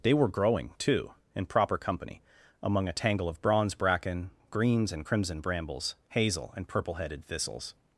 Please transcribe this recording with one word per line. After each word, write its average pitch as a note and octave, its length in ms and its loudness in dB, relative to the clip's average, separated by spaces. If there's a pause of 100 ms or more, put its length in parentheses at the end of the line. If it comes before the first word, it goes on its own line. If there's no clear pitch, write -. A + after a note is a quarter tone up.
They A#2+ 100 6
were D3 140 6
growing, G2 500 0
too, - 360 0 (220)
in G2 100 -2
proper G2+ 320 2
company, - 440 -6 (420)
among G2 240 2
a F2 60 -2
tangle G2 360 0
of E2 120 -8
bronze G#2+ 340 2
bracken, F2+ 560 0 (180)
greens A2+ 420 2
and D#2 140 -8
crimson F2+ 380 -2
brambles, D#2 540 -4 (140)
hazel, F#2+ 460 -2
and F#2+ 120 -8
purple F2+ 280 -4
headed D#2 300 -8
thistles. - 500 -8 (220)